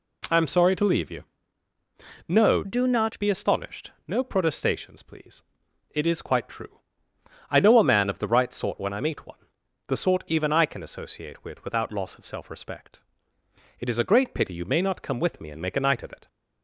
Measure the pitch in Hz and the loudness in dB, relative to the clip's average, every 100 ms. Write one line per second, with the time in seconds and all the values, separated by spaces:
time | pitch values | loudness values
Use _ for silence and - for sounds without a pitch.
0 | _ _ - 165 160 180 180 190 208 123 | _ _ 0 2 4 4 4 4 2 2
1 | 78 78 - _ _ _ _ _ _ _ | -2 -10 -14 _ _ _ _ _ _ _
2 | - - - 190 190 90 202 247 254 247 | -20 -20 0 4 4 4 0 0 2 2
3 | 220 - 208 190 - 123 - - - _ | 0 0 -2 0 0 0 -2 -14 -18 _
4 | - 202 262 196 165 - 110 82 - - | -4 -4 -2 0 0 0 -2 -2 -6 -18
5 | - - - - _ _ _ _ _ 151 | -18 -20 -18 -20 _ _ _ _ _ -2
6 | 156 170 - 127 - - - _ _ _ | -2 -2 0 -2 -2 -14 -14 _ _ _
7 | _ _ _ - - 143 190 240 160 107 | _ _ _ -20 0 4 6 6 6 4
8 | 143 - 98 120 127 - 104 - 98 101 | 2 -2 2 2 2 -4 -6 -4 -4 -2
9 | 143 - - - _ _ _ _ - 131 | -4 -6 -14 -20 _ _ _ _ -6 -2
10 | 190 185 - 160 147 156 160 101 80 - | 0 0 0 -2 2 2 0 -4 -10 -10
11 | 82 - 78 - - 76 - 117 110 104 | -10 -10 -12 -12 -12 -10 -4 -4 -2 -4
12 | 95 - - 92 - - - 90 _ - | -6 -8 -8 -8 -10 -14 -12 -14 _ -20
13 | _ _ _ _ _ _ _ _ 123 113 | _ _ _ _ _ _ _ _ -4 -2
14 | 117 226 269 - 110 85 87 147 196 185 | 4 2 2 -2 -4 -2 -2 0 0 -4
15 | - 123 165 - 78 76 90 135 139 139 | -6 -2 -2 -4 -12 -6 -4 -2 0 -2
16 | 76 - _ _ _ _ | -6 -14 _ _ _ _